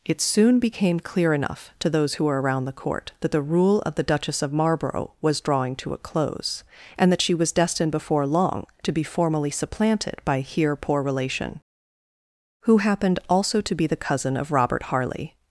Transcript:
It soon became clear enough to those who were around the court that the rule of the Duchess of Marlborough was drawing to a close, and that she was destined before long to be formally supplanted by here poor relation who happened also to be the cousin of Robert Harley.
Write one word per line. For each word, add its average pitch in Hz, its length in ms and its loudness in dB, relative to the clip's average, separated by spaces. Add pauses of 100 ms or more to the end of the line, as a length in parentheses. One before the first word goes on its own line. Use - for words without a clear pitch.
It - 160 -2
soon 240 400 4
became 202 400 2
clear 170 340 0
enough - 460 -4
to 170 100 0
those 151 260 2
who - 80 -2
were 143 180 2
around 131 240 0
the 131 60 -6
court - 480 -6
that 160 120 -2
the 151 100 2
rule 180 420 4
of 156 120 -4
the 160 80 0
Duchess 147 380 -2
of 143 100 -2
Marlborough 156 720 0
was 151 200 0
drawing 131 360 0
to - 160 -8
a - 40 -6
close, - 680 -4 (340)
and 180 140 4
that 175 100 0
she 180 140 2
was 165 160 0
destined 170 400 0
before 151 340 0
long 165 400 0 (180)
to - 80 -2
be 156 120 -2
formally 156 480 0
supplanted - 640 -2 (100)
by 139 160 0
here 147 340 0
poor 143 280 -2
relation 131 580 -4 (1040)
who 220 120 6
happened 202 500 0
also 196 320 2
to 202 140 -4
be 160 140 0
the 156 80 0
cousin 135 420 -2
of 139 140 -4
Robert 127 320 0
Harley. - 500 -4 (160)